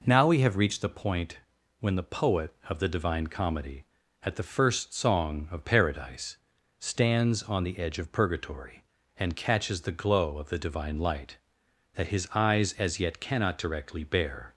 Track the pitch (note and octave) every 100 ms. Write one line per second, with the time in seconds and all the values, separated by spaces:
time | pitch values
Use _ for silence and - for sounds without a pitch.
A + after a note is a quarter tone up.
0 | - B2+ D#3 D#3+ C3 G2 G#2 - G2+ -
1 | G#2 F2+ E2+ - _ _ _ _ G#2 F#2
2 | - - D3 F2 D#2 _ - D#2+ F#2 F2
3 | E2+ E2 D#2 - F2+ D#2 C#2 C2+ - _
4 | _ _ G2 - - - C3 - - -
5 | B2 F#2 D#2 D2+ D#2 E2 - A#2 E2 D2
6 | B1+ B1+ - - _ _ _ _ - -
7 | A#2 A#2 A#2 A2 - G2 F2+ F2+ E2+ D#2+
8 | E2 - G2+ E2 - - - - _ _
9 | _ - F2+ E2 - G#2+ - F#2+ - E2
10 | G#2 G2+ D#2+ D2 D2 E2+ E2 D#2 D2+ D2+
11 | E2+ D2 C#2 - _ _ _ _ _ -
12 | F2+ G2+ - A2 A2 G#2+ G2 - F#2+ D#2+
13 | F2 - - C3 G2 F2 E2+ D#2 - D#2
14 | D2+ F#2 D2 C2+ A#1+